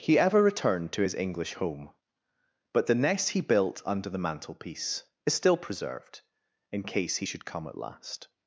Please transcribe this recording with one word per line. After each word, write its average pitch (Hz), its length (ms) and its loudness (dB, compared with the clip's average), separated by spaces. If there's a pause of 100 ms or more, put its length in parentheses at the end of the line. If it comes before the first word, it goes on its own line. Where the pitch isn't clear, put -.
He 156 160 4
ever 185 240 6
returned 101 520 2
to 104 100 2
his 95 120 2
English 87 420 -4
home; 73 340 -4 (800)
but 117 140 4
the 117 100 4
nest 156 360 2
he 190 100 0
built 104 440 2
under 98 220 -2
the 92 100 -4
mantelpiece 78 840 -6 (220)
is 156 80 2
still 180 240 2
preserved - 640 -10 (500)
in 101 120 -4
case 92 340 -2
he 98 80 -4
should - 200 -8
come 82 220 -8
at - 100 -10
last. - 520 -12 (180)